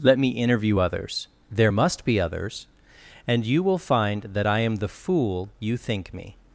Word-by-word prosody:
Let 130 0 +8
me 135 -1 +3
interview 120 -4 +2
others, 90 -1 -1 0.2
there 110 -3 +4
must 115 - +1
be 115 -6 +3
others, 85 -3 -5 0.6
and 120 -1 +2
you 145 +10 +2
will 190 -1 +2
find 105 -8 +1
that 105 +1 0
I 105 +1 +3
am 115 -1 +1
the 105 0 -4
fool 105 - -2
you 115 +1 -3
think 110 -7 -6
me." - - -14
115 Hz, 185 wpm, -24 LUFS, 105-125 Hz, 0.6 s, Let